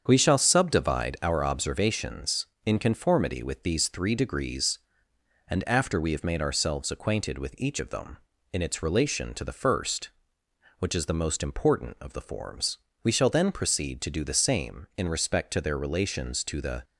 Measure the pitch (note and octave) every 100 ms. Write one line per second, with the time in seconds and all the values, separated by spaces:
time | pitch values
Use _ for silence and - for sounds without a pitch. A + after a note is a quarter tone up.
0 | - C3 - C#3 - - F3 F#2 C#2 B1+
1 | A#1 - E2+ D#2+ C#2+ C#2+ C#2+ C#2 A2 -
2 | A#1 A1+ - - - _ - G#2+ A#2 A2
3 | - E3+ D2 B1+ B1 - F2+ D#2+ - -
4 | F#2+ A#2 C3 C#2+ C2 C2 - - _ _
5 | _ _ _ _ _ - - B2 - F2+
6 | D#2+ D2+ F2 E2 D2 - E2 D2 - -
7 | - G#2+ - C2 C2+ - C3+ - C2 G1+
8 | - - _ _ _ F#2 E2 - D#2+ G2
9 | C#3+ - A#1+ - - - C3 G#2+ - -
10 | - _ _ _ _ _ _ _ F#2 F2
11 | D#2 E2 D#2+ - D2 - D3+ C#3 A#1+ -
12 | C#2 - - G#1 G1+ - - - _ _
13 | A2+ - B2+ D3 F#3+ - F2+ - C#2+ B1+
14 | - D2 C#2+ D2 - A#2 A#1+ G1+ F2+ -
15 | F2+ D#2+ - F#2 - F#2 D#2 C#2+ C#2+ E2+
16 | G2 - B1+ B1+ - D2 C#2 B1 -